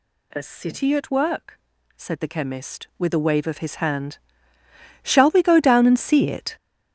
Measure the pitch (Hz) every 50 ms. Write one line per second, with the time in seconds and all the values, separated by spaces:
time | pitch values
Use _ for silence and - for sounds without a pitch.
0 | _ _ _ _ _ _ - 147 143 - - - - 170 147 - 269 269 294 294
1 | 277 - 269 262 285 339 311 - _ - - _ _ _ _ _ _ _ _ _
2 | - - 165 - - 147 - 170 139 135 131 131 135 - - - - _ _ _
3 | 180 170 160 156 151 160 151 151 147 160 151 - 165 151 - - 170 156 143 139
4 | 139 143 - _ _ _ _ _ _ _ _ _ _ _ _ - - - _ _
5 | _ - - 269 262 302 - 370 349 - 330 330 - 269 240 240 240 247 247 -
6 | - - 302 294 196 143 - - _ - - _ _ _ _ _ _ _